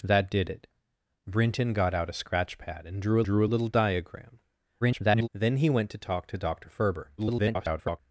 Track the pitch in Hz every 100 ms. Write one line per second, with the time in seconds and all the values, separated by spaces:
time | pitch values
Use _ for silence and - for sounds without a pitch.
0 | 101 101 95 98 87 - - _ _ _
1 | _ _ - 98 117 113 123 104 90 90
2 | 85 - - 87 90 - - 80 80 98
3 | 104 110 101 104 107 117 117 113 107 90
4 | 90 - - - _ _ _ _ 120 -
5 | 104 110 113 101 110 135 156 127 104 107
6 | - 90 - 101 98 82 - - 104 87
7 | - - 107 120 104 110 85 80 - 85
8 | _